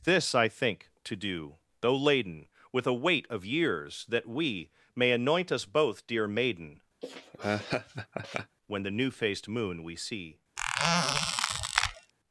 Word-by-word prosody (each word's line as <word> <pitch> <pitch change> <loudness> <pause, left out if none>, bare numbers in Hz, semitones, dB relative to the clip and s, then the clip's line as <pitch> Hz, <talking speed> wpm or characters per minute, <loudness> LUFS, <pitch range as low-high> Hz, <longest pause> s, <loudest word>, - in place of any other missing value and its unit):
This - - +5
I - - +6
think - - -2
to - - -6
do, 80 -7 -6 0.2
though 125 +3 +4
laden 130 - +2 0.2
With 130 +1 0
a 125 - +4
weight 170 +9 +3
of 110 -6 -6
years, 95 - -1
that 115 +1 0
we 115 - -2 0.3
May 125 0 +5
anoint 150 +9 +3
us 115 - 0
both, 150 +10 +1
dear 115 -3 0
maiden, 105 -8 -2 1.9
When 100 -1 -4
the 100 - -4
new 130 +6 0
faced 100 -3 -2
moon 100 -7 -4
we 85 0 -11
see. 85 -6 -8
110 Hz, 130 wpm, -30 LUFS, 90-125 Hz, 1.9 s, I